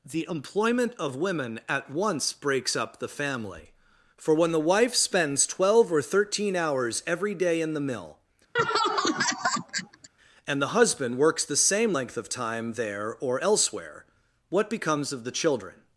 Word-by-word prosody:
The 160 0 -5
employment 225 - -1
of 145 -6 -5
women 135 - -4
at 140 -1 -2
once 170 - -1
breaks 135 -3 -1
up - - -4
the - - -7
family; 130 -9 -7 0.5
for 160 - +1
when 165 +2 +3
the 160 - +2
wife 205 +10 +3
spends 150 - +4
twelve 205 +1 +4
or 150 - +3
thirteen 205 +2 0
hours 135 -9 -1
every 185 +5 -2
day 170 -3 +1
in 155 -1 -3
the 145 -1 -3
mill, 130 - -9 2.3
and 140 -1 -1
the 190 - 0
husband 130 - +3
works 155 +2 +3
the 145 - -5
same 195 +7 +5
length 130 -9 -4
of - - -7
time 115 0 -5
there 105 -1 -5
or 125 +1 -2
elsewhere, 205 +4 +1 0.4
what 210 +1 0
becomes 155 - -2
of 130 -5 -9
the 125 - -7
children? - - -1
155 Hz, 155 wpm, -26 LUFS, 135-195 Hz, 2.3 s, same